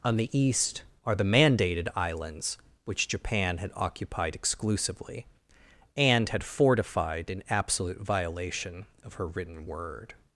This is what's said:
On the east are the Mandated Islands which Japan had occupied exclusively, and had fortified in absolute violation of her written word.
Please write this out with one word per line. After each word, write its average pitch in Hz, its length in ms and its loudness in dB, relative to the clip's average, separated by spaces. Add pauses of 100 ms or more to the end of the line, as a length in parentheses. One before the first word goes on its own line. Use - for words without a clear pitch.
On 117 140 2
the 113 180 0
east 135 460 2 (240)
are 113 80 0
the 104 100 0
Mandated 101 720 4
Islands 82 600 -4 (280)
which - 220 -2
Japan 92 520 0
had 98 160 -6
occupied 87 580 -4
exclusively, - 920 -4 (720)
and 123 320 6
had 104 160 -2
fortified 87 840 2
in 95 200 -6
absolute 101 500 -2
violation 90 840 -4 (180)
of - 120 -16
her 92 120 -4
written 85 400 -8
word. 82 480 -10 (220)